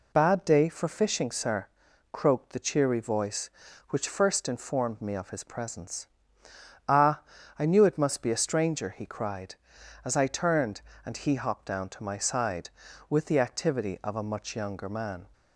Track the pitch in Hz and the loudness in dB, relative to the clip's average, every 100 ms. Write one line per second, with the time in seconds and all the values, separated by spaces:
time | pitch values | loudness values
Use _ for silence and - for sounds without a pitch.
0 | _ 151 160 190 - 147 160 - 170 - | _ 2 4 2 4 6 6 0 -6 0
1 | 214 - 131 - 123 104 - _ _ _ | -2 0 -4 -4 -4 -4 -6 _ _ _
2 | _ - 151 131 _ - - 151 135 117 | _ 0 2 2 _ -8 -2 2 2 0
3 | 110 107 104 - - _ - - _ - | 0 -2 -2 -6 -10 _ -20 -20 _ -4
4 | - - 302 - - 123 - 139 120 107 | -4 0 0 2 -4 -8 -4 -2 -2 -4
5 | 104 98 92 98 - - 117 - 85 - | -6 -6 -6 -12 -10 -8 -8 -10 -12 -12
6 | - _ _ _ - - - - - 143 | -14 _ _ _ -20 -20 -20 -10 2 6
7 | 147 147 _ - - - 151 196 196 - | 6 4 _ -20 -20 -2 4 6 6 6
8 | 143 - 120 113 - 160 165 156 98 - | 0 0 -2 0 0 2 0 0 -6 -8
9 | 101 - 110 95 95 - _ - - - | -12 -6 -6 -6 -12 -18 _ -20 -20 -12
10 | 127 143 135 - 175 160 120 101 - - | -2 0 0 0 2 2 0 -4 -16 -14
11 | - 113 151 131 123 101 - 95 95 - | -12 -4 -2 0 -2 -4 -4 -6 -6 -8
12 | 101 101 - 127 117 87 - _ - - | -8 -4 -2 -2 -2 -4 -10 _ -20 -20
13 | - 151 - 151 120 - 165 131 104 92 | -2 -2 2 2 2 0 -2 0 -4 -4
14 | 104 107 107 107 - 113 104 95 98 107 | -4 -4 -4 -6 -6 -6 -6 -6 -8 -6
15 | 110 90 98 _ _ | -6 -10 -14 _ _